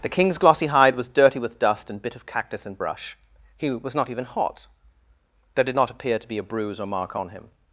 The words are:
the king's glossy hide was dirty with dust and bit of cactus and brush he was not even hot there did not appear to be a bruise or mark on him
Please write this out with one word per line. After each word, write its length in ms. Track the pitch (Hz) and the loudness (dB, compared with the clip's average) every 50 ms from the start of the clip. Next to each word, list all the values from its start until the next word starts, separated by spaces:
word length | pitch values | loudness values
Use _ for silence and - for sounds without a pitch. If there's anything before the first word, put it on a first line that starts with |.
the 80 | - 139 | -6 -4
king's 300 | - - 185 190 175 - | 0 2 2 2 2 6
glossy 280 | 196 - - - 165 | 6 6 6 6 0
hide 280 | 147 147 139 135 131 127 | 2 6 6 6 6 6
was 140 | 123 120 - | 2 -8 0
dirty 280 | _ 143 135 135 - | _ 6 6 6 6
with 220 | 135 120 113 - _ | 2 -8 -8 -4 _
dust 300 | 120 104 107 - - - | 0 0 0 0 -6 -12
and 120 | 104 101 | -14 -10
bit 140 | - 120 - | -10 -12 -12
of 100 | 123 - | -12 -18
cactus 400 | - - 117 107 _ 117 104 - | -8 -6 -6 -6 _ -12 -12 -12
and 140 | 104 98 | -14 -8
brush 400 | - 92 80 78 - - - - _ _ _ _ _ - _ _ | -6 -6 -6 -6 -8 -12 -16 -16 _ _ _ _ _ -20 _ _
he 140 | _ 160 143 | _ -6 -4
was 240 | 127 117 123 131 120 | -4 -4 -8 -4 -2
not 140 | 147 127 123 | -2 -4 -2
even 160 | 123 117 131 | -4 -10 -10
hot 420 | - - 226 107 - - - - _ _ _ _ - _ _ _ _ _ _ _ _ _ _ _ _ _ | -8 -4 -4 -4 -4 -6 -10 -20 _ _ _ _ -20 _ _ _ _ _ _ _ _ _ _ _ _ _
there 100 | 135 127 | 0 0
did 100 | 131 127 | 0 2
not 160 | 139 131 117 | 0 0 0
appear 280 | 120 - - 127 113 107 | -2 -8 -4 -2 -2 -2
to 80 | - | -4
be 100 | - 113 | -6 -8
a 60 | 104 95 | -8 -6
bruise 360 | 98 113 113 107 104 98 107 | -6 -6 -4 -4 -4 -6 -8
or 80 | 101 | -8
mark 300 | 98 98 92 92 - - | -6 -4 -4 -6 -6 -6
on 120 | 107 95 87 | -8 -8 -8
him 200 | 107 90 - - _ _ _ _ | -12 -18 -20 -20 _ _ _ _